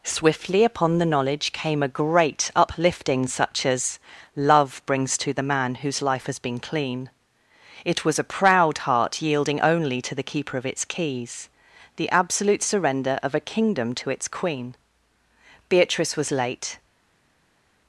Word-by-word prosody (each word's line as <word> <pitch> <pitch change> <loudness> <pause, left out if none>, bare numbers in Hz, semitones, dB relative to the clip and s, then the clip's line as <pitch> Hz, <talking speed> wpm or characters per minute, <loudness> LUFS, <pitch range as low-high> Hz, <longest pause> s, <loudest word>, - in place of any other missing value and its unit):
Swiftly 180 +6 +2
upon 170 -8 +2
the 170 - +2
knowledge 145 -2 0
came 155 -3 -2
a - - +2
great 155 +2 +2
uplifting, 165 -6 +2
such 130 +2 -1
as 130 -1 0 0.4
Love 145 -2 +4
brings 135 -1 +1
to 145 - -1
the 135 0 -3
man 135 -2 -1
whose 140 +1 -4
life 130 -3 -1
has 140 - -6
been 120 -2 -6
clean. 130 -3 -5 0.7
It 170 -1 -1
was 155 -2 +2
a - - -4
proud 185 -6 +5
heart 120 +5 0
yielding 145 -1 0
only 155 -6 +2
to 150 - -7
the 135 - -4
keeper 140 -3 -5
of 130 - -7
its 130 - -3
keys 130 -9 -6 0.5
the - - -3
absolute 195 +4 +3
surrender 135 -9 0
of 140 +2 -4
a 150 - 0
kingdom 205 - -1
to 130 +2 -5
its 130 - -3
queen. 130 -9 -5 0.9
Beatrice 175 -3 +3
was 150 -2 -2
late 125 -2 -3
145 Hz, 150 wpm, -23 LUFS, 130-165 Hz, 0.9 s, proud